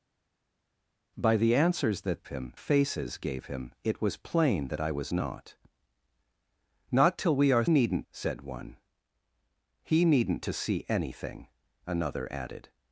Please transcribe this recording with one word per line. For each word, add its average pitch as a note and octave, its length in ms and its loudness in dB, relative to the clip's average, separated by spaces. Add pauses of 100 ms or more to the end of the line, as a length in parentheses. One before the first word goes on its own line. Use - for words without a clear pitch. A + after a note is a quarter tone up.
(1160)
By A2+ 200 4
the A2+ 180 4
answers C#3+ 480 2
that F2+ 240 -2
him C2 280 -8
faces C3+ 600 0
gave C2+ 280 -6
him B1+ 280 -8 (100)
it A2 180 -2
was G#2 160 -2
plain A2 520 0
that D2+ 120 -4
I D#2+ 100 -2
was C#2+ 220 -4
not. C#2+ 460 -4 (1300)
"Not C#3 280 4
till E3 160 0
we C#3 160 4
are A#2+ 180 4
needn't," B2 420 2
said C2 320 -6
one. A#1 340 -10 (1040)
"He E3 220 2
needn't A#2 380 4
to F#2+ 100 -4
see - 360 -4
anything,"' C2+ 600 -6 (380)
another D#2 440 -4
added. A#1+ 380 -10 (240)